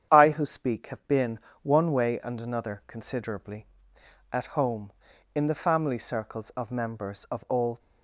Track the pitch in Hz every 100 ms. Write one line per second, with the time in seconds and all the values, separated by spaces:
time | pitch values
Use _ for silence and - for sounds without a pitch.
0 | _ 151 151 151 147 - 131 113 - -
1 | - 139 120 113 - _ 143 147 170 135
2 | 120 120 123 120 117 120 113 104 - 113
3 | - 127 113 101 - 107 - _ _ -
4 | - - _ 123 - - 127 110 101 _
5 | - - _ 147 147 151 180 160 156 120
6 | - 117 107 143 - - 117 123 113 113
7 | 101 101 - 120 - 127 120 117 _ _